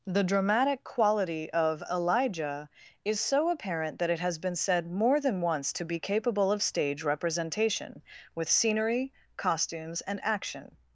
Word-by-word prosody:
The 195 +2 +2
dramatic 210 +9 +2
quality 195 -9 0
of 160 -2 +1
"Elijah" 175 - 0 0.4
is 215 0 0
so 290 +5 +2
apparent 170 - -3
that 170 -1 0
it 170 -1 +1
has 180 -2 -2
been 185 +1 -3
said 175 -1 +1
more 235 +10 +3
than 260 -11 0
once 155 -6 0
to 175 - -4
be 170 0 -3
capable 205 +1 +1
of 205 0 +1
stage 145 +1 0
representation 170 +7 -1 0.3
with 165 -1 -4
scenery, 230 +4 +3 0.2
costumes 165 0 -1
and 200 0 -5
action. 215 -2 -3
185 Hz, 150 wpm, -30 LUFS, 165-215 Hz, 0.4 s, more